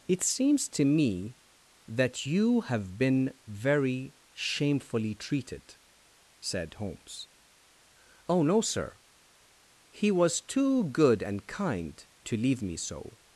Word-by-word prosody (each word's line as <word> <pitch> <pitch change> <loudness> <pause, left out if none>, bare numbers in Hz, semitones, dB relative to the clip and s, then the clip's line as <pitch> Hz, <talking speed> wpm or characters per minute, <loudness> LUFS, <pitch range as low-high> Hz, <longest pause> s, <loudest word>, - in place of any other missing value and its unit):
"It 185 0 +1
seems 285 +2 +3
to 155 - +1
me 125 - +1 0.5
that 125 +3 -1
you 220 - +3
have 105 - -5
been 130 +1 +2
very 130 +4 0 0.2
shamefully 130 -7 -1
treated," 140 +4 -7 0.6
said - - -5
Holmes. - - -10 1.0
"Oh, 175 -1 +4
no, 190 +10 +5
sir! 220 - -3 0.9
He 210 0 +1
was 175 -3 +3
too 270 -3 +2
good 130 -6 +4
and 100 -1 -6
kind 90 - -5 0.2
to 120 - -3
leave 130 +2 +1
me 90 -5 -6
so. - - -8
140 Hz, 115 wpm, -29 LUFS, 115-185 Hz, 1.0 s, no